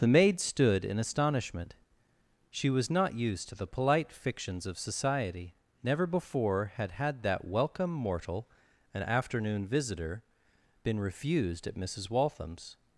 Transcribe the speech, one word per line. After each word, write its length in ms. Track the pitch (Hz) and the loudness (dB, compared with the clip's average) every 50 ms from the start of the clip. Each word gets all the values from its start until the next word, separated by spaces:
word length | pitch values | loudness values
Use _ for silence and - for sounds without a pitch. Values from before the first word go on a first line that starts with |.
The 160 | 120 117 127 | 6 8 8
maid 220 | 165 190 202 196 170 | 8 8 8 4 2
stood 440 | - - - - 139 117 98 95 98 | -4 -4 2 4 6 6 6 4 2
in 140 | 101 101 | 0 -2
astonishment. 760 | 107 113 - - - 147 151 147 127 - - - 87 85 - - _ _ _ _ _ _ _ _ _ _ _ _ _ _ _ | -2 -2 -2 0 0 2 2 2 0 -4 -4 -8 -8 -10 -10 -12 _ _ _ _ _ _ _ _ _ _ _ _ _ _ _
She 220 | - - - 139 | -8 -2 0 2
was 180 | 131 131 120 - | 2 2 2 2
not 240 | 160 180 196 - - | 2 2 2 0 0
used 360 | 117 120 113 98 85 - - | -2 0 0 -2 -2 -6 -12
to 60 | 101 | -8
the 120 | - 101 | -8 -8
polite 440 | - - - 131 135 147 165 156 - | -6 -4 0 2 4 4 4 2 -2
fictions 540 | - - - 135 - - - - 92 90 87 | -12 -6 -6 -6 -4 -4 -8 -6 -6 -6 -6
of 140 | 95 87 - | -8 -8 -6
society; 760 | - 110 - - - 135 139 143 113 92 87 90 87 87 - _ _ _ _ _ - | -6 -6 -4 -2 0 0 0 0 -2 -2 -4 -8 -12 -14 -16 _ _ _ _ _ -2
never 240 | 120 143 156 185 | 0 0 0 0
before 640 | 170 175 180 - - - 135 117 104 95 95 104 101 - | 0 0 -2 -4 -2 -2 2 2 4 4 2 0 -2 -4
had 160 | - 107 95 - | -6 -6 -6 -4
had 280 | - 143 147 143 123 | -4 -4 -4 -4 -2
that 240 | 104 101 92 - - | 0 0 0 0 -2
welcome 460 | 87 90 110 135 151 _ - 185 175 | -2 0 0 0 0 _ -4 -4 -2
mortal, 580 | 170 151 120 101 90 85 - - 85 101 117 _ _ _ _ _ _ _ _ _ - | -2 -2 -2 -2 -2 -2 -4 -4 -6 -6 -8 _ _ _ _ _ _ _ _ _ -8
an 80 | 98 95 | -6 -2
afternoon 640 | - 113 127 - - - 117 107 107 104 101 98 | 0 0 0 0 -2 -4 -2 -2 -2 -2 -2 -2
visitor, 560 | 95 120 151 147 117 98 82 82 80 87 113 _ _ _ _ _ _ _ _ _ _ _ _ _ | 0 0 0 0 -2 -6 -6 -6 -6 -6 -10 _ _ _ _ _ _ _ _ _ _ _ _ _
been 160 | 117 110 104 | -2 -2 0
refused 680 | 101 95 90 - - 143 170 160 110 87 85 85 - | -2 -4 -4 -4 -2 0 2 2 2 0 -2 -4 -6
at 80 | - - | -8 -6
Missus 340 | 98 92 92 - 104 95 92 | -6 -6 -6 -6 -8 -8 -2
Waltham's. 680 | 113 127 139 151 - - - 80 85 - - - - _ _ _ _ | 2 2 2 2 0 -6 -10 -10 -10 -12 -14 -18 -20 _ _ _ _